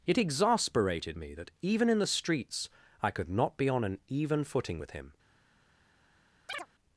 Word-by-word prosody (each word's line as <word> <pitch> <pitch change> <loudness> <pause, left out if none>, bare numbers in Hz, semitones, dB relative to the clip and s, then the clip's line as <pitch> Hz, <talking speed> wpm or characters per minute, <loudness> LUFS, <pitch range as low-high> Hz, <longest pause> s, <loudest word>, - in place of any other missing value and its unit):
It 175 - +4
exasperated 135 - +3
me 75 -3 -11
that 85 +3 -13
even 225 +6 +3
in 225 - +5
the 195 - +3
streets 160 - 0 0.3
I - - +3
could 85 - -6
not 95 - +1
be 135 - +2
on 130 -3 +2
an 95 -1 -3
even 150 +2 0
footing 125 - -3
with 75 - -11
him. 70 0 -13
135 Hz, 155 wpm, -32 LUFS, -, 0.3 s, in